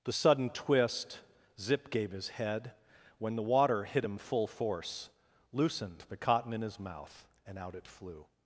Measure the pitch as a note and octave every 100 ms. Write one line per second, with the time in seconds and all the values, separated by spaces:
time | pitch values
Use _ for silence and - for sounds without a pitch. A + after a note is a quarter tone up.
0 | - - D#3+ C#3 B2+ - - C3+ A#2+ -
1 | - - - _ _ - G2 C3+ - A#2
2 | G#2 F#2+ - - G#2+ G#2+ B2 - _ -
3 | - _ A2 A2+ A2 C3 C#3 G#2+ G2+ C#3+
4 | G#2 G2+ - B2 G#2+ - A2+ F2 - -
5 | - _ _ _ _ B2 D#3 - F#2+ E2
6 | - G2 - A#2+ B2 A2+ A2 - F#2+ D#2
7 | D2 - - _ - F#2+ F2+ F2+ - -
8 | F#2 D#2 D2+ _